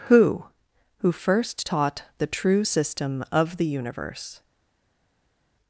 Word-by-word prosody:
Who 240 -4 +7 0.5
who 185 -5 +2
first 190 +7 -1
taught 145 -1 -1 0.2
the 150 - 0
true 195 +5 +2
system 145 -8 -1
of 160 +3 +2
the 170 - 0
Universe? 135 -6 -7
160 Hz, 105 wpm, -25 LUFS, 145-190 Hz, 0.5 s, Who